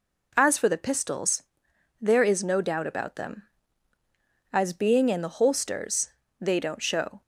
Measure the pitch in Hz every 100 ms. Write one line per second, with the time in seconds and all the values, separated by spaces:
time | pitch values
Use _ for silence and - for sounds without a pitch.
0 | _ _ _ - 285 285 220 165 - 277
1 | - 139 - - _ _ _ _ _ _
2 | 214 233 214 190 185 190 180 160 156 -
3 | - - - 208 _ _ _ _ _ _
4 | _ _ _ _ _ 190 185 175 208 247
5 | 262 180 170 - 247 277 - - - -
6 | - _ _ _ 190 180 165 151 - 170
7 | - -